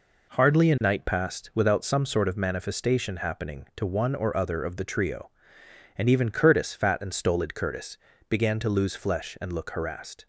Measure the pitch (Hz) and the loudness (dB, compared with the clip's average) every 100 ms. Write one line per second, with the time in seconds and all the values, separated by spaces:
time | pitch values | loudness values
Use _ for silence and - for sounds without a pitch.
0 | _ _ _ - 135 156 165 151 104 101 | _ _ _ 4 6 8 6 4 2 2
1 | - 92 92 - - - 104 104 - 139 | 0 -2 -2 -8 -4 2 4 2 0 -2
2 | 139 110 95 98 95 92 101 - 123 127 | 0 0 0 0 -4 -4 -6 -4 0 0
3 | - 90 87 80 80 71 65 - 101 98 | -2 -6 -6 -6 -8 -10 -14 -6 -4 0
4 | 123 139 107 90 87 82 78 90 95 - | -2 0 -2 0 -2 -2 -4 -6 -4 -2
5 | 90 64 - _ _ - - - - - | -2 -4 -12 _ _ -20 -20 -20 -16 -2
6 | 113 127 117 - 160 151 - - 101 90 | 2 4 2 4 6 6 0 -2 0 0
7 | 95 - 92 87 80 - 82 64 - - | -4 -2 0 0 -2 -4 -6 -6 -12 -18
8 | _ _ _ 107 110 110 113 101 98 - | _ _ _ -2 0 0 0 0 0 -2
9 | 101 82 - - 90 85 - - 80 76 | -4 -4 -6 -12 -6 -6 -6 -6 -6 -8
10 | - - | -14 -18